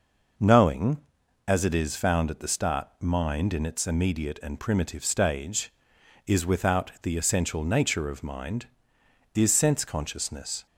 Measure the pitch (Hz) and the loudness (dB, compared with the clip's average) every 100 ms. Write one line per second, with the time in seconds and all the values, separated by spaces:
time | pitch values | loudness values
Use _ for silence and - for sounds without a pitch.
0 | _ _ _ _ 101 120 90 67 104 151 | _ _ _ _ 8 8 8 4 -2 -2
1 | _ _ _ _ - 95 92 82 78 - | _ _ _ _ 0 2 2 2 0 0
2 | 92 85 78 76 73 - 87 71 - _ | 2 2 0 -4 -6 -4 -2 -2 -6 _
3 | 90 87 80 73 98 85 80 - - 85 | -2 0 0 -2 -2 -2 -4 -4 -2 0
4 | 92 78 73 73 73 73 - 101 82 76 | 0 -2 -6 -8 -10 -8 -2 0 -2 -4
5 | - - 92 71 76 107 - _ _ _ | -4 0 0 0 -6 -8 -8 _ _ _
6 | _ - - 98 85 92 98 92 - - | _ -16 0 0 2 0 2 0 -2 -8
7 | 92 82 - 95 85 82 78 123 143 - | -6 -2 0 0 0 -2 0 0 0 -2
8 | 73 69 76 67 67 113 - _ _ _ | -4 -6 -10 -10 -8 -8 -10 _ _ _
9 | _ _ _ 110 110 - 151 143 - 78 | _ _ _ 0 2 4 2 0 -4 -6
10 | 73 - - 73 - - - | -6 -8 -8 -8 -10 -12 -12